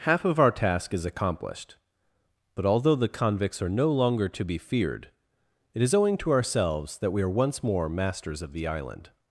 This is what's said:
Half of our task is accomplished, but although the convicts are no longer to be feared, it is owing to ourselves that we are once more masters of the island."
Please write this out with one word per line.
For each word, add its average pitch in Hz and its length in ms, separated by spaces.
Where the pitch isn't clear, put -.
Half 165 200
of 165 140
our 135 100
task 92 460
is 82 100
accomplished, 85 720
but 95 100
although 123 300
the 120 120
convicts 104 540
are 92 80
no 131 220
longer 123 380
to - 140
be 87 140
feared, 80 540
it 113 80
is 127 100
owing 202 240
to 165 140
ourselves 90 680
that 98 140
we 101 100
are 95 80
once 127 320
more 95 260
masters 85 540
of 78 100
the 80 140
island." 71 460